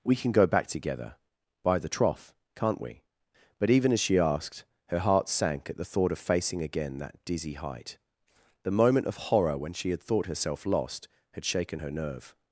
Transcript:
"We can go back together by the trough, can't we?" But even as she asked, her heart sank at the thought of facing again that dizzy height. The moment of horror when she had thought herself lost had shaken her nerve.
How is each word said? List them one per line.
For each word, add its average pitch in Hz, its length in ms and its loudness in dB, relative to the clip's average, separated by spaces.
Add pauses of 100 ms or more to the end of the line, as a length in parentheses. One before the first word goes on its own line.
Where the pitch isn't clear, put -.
"We 127 120 4
can 123 160 -2
go 104 160 8
back 87 200 2
together 62 480 -6 (480)
by 90 160 2
the 78 100 -6
trough, - 440 -2 (220)
can't 110 260 -2
we?" 58 220 -12 (560)
But 104 100 2
even 127 220 6
as 113 80 4
she - 180 2
asked, 78 480 0 (220)
her 85 120 -2
heart 98 300 2
sank 76 400 -2
at - 80 -10
the 87 80 -6
thought 92 260 0
of 80 80 -4
facing 87 420 -2
again 73 360 -6
that 69 260 -12
dizzy 82 300 -6
height. 71 440 -10 (680)
The 95 80 -2
moment 120 360 4
of 104 100 -6
horror 85 400 2
when 76 160 -8
she 92 180 -4
had 85 100 -2
thought 107 240 0
herself 78 400 -6
lost 87 420 -2 (240)
had - 140 -12
shaken 87 360 -4
her 76 120 -8
nerve. 73 440 -8 (180)